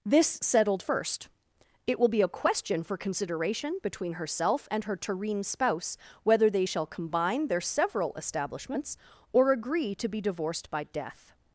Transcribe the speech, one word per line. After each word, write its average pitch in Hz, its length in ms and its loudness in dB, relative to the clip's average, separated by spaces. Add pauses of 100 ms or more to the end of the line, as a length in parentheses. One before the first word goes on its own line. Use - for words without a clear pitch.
This 294 360 4
settled 208 400 2
first, - 480 -4 (640)
it 247 100 0
will 240 80 6
be 214 140 4
a 180 80 6
question 214 540 0
for 190 140 -4
consideration 196 840 -4
between 180 300 -4
herself 170 560 -2
and 214 140 -2
her 196 140 -6
terrene 202 460 -4
spouse - 540 -2 (260)
whether 220 260 6
they 190 160 2
shall 170 240 -2
combine 175 600 -2
their 175 140 0
several 247 540 -2
establishments, - 840 -6 (340)
or 262 200 6
agree 247 440 -2
to 233 120 -4
be 208 120 -4
divorced 170 500 -4
by 151 140 -4
death. - 520 -10 (180)